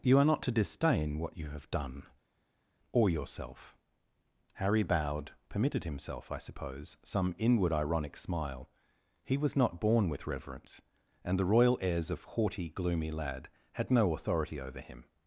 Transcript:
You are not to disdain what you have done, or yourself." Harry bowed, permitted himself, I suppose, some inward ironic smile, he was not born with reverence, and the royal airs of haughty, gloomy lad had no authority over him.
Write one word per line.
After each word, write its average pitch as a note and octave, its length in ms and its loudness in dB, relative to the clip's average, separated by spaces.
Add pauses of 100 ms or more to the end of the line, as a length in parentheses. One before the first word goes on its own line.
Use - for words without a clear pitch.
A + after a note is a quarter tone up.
You C3 140 6
are C#3 80 6
not D3+ 180 2
to B2+ 80 0
disdain G2+ 680 2
what D#2+ 180 -6
you D2+ 120 -6
have D2+ 200 -10
done, C2+ 380 -4 (840)
or A2+ 160 4
yourself." C#2 640 -4 (800)
Harry G#2 280 2
bowed, D2+ 500 0 (160)
permitted G#2 340 0
himself, C#2 480 -6
I C#2+ 60 -4
suppose, C#2 680 -8
some F#2 340 2
inward G#2 360 4
ironic D2+ 420 0
smile, C#2 540 -4 (560)
he C3 120 0
was C#3+ 200 0
not A#2 240 2
born G#2+ 280 4
with D2 180 -4
reverence, C2+ 540 -8 (440)
and F#2 120 2
the F#2+ 160 2
royal B2 280 4
airs E2+ 300 0
of D#2 120 -4
haughty, F#2+ 460 -2
gloomy E2+ 420 0
lad C#2+ 380 -6 (240)
had - 180 -4
no G#2+ 240 4
authority D#2 460 -2
over C2 180 -8
him. B1 240 -14 (240)